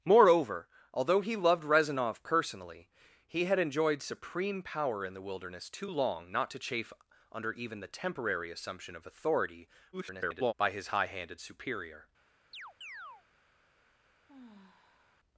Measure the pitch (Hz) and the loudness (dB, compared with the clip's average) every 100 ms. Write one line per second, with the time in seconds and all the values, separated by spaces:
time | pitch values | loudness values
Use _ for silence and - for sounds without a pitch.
0 | 165 220 196 170 117 87 - - _ - | 10 10 12 10 4 -4 -8 -20 _ -2
1 | 131 190 196 226 170 170 151 151 151 135 | 2 2 2 2 4 4 6 4 4 0
2 | 117 107 - 165 147 98 90 85 - _ | -2 -4 0 0 0 -10 -14 -16 -20 _
3 | - _ _ 165 175 190 160 139 156 147 | -20 _ _ -4 2 2 2 2 2 0
4 | - - - - 196 196 185 156 143 104 | -6 -10 -8 -4 -4 -4 -8 -2 -2 -2
5 | 95 95 98 95 90 87 - - 196 156 | -6 -8 -8 -8 -8 -12 -12 -10 -6 0
6 | 123 85 87 107 127 135 - 120 110 - | 0 -2 -4 -4 -4 -6 -6 -6 -6 -16
7 | _ _ _ 113 110 113 117 107 92 - | _ _ _ -8 -8 -8 -10 -10 -12 -8
8 | 185 165 113 90 85 82 - 92 - 87 | -8 -4 -2 -2 -4 -10 -10 -12 -12 -14
9 | - - 156 147 92 85 85 - _ 185 | -16 -6 0 2 0 -6 -20 -20 _ -12
10 | - 92 90 - 123 107 101 98 92 101 | -10 -6 -6 0 0 2 0 0 -4 -2
11 | 92 92 85 90 - - - 110 82 78 | -2 -6 -12 -12 -16 -12 -8 -8 -10 -16
12 | - _ _ _ _ - - - 1077 960 | -20 _ _ _ _ -18 -18 -18 -16 -14
13 | 807 880 _ _ _ _ _ _ _ _ | -16 -18 _ _ _ _ _ _ _ _
14 | _ _ _ 277 240 202 190 180 _ _ | _ _ _ -20 -20 -20 -20 _ _ _
15 | _ _ _ | _ _ _